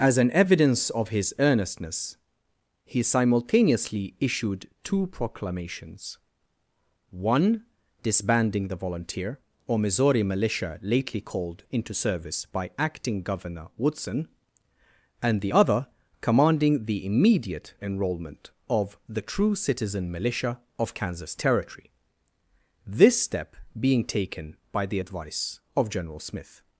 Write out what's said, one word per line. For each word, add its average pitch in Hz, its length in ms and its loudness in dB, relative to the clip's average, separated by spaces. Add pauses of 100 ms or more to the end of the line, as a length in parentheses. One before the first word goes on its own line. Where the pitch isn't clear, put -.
As 135 160 6
an 123 140 4
evidence 160 580 4
of 113 200 -2
his 101 280 0
earnestness 104 800 0 (680)
he 123 200 -2
simultaneously 120 1160 2
issued 107 480 -2 (160)
two 196 220 0
proclamations, 90 1120 -8 (960)
one 135 540 0 (360)
disbanding 104 680 0
the 92 80 -6
volunteer 90 640 -6 (280)
or 117 100 0
Missouri 113 460 2
militia 98 580 -2
lately 113 400 -2
called 87 480 -8
into 113 240 -4
service 85 540 -2
by 92 300 -6
acting 120 460 -4
Governor 85 520 -6
Woodson, 160 540 -2 (920)
and 110 200 0
the 98 100 -2
other 139 380 2 (320)
commanding 147 680 4
the 104 180 -2
immediate 110 800 2
enrollment 92 680 -4 (180)
of 104 280 0 (100)
the 107 140 -4
true 208 340 0
citizen 101 560 -2
militia 120 480 -4 (180)
of 113 160 -2
Kansas 87 400 -6
Territory, - 560 -2 (960)
this 160 340 6
step - 360 -4 (220)
being 123 260 2
taken 87 540 -6 (120)
by 101 160 -2
the 98 140 -2
advice - 600 -8 (140)
of 123 140 2
General 82 320 -6
Smith. - 460 -10 (140)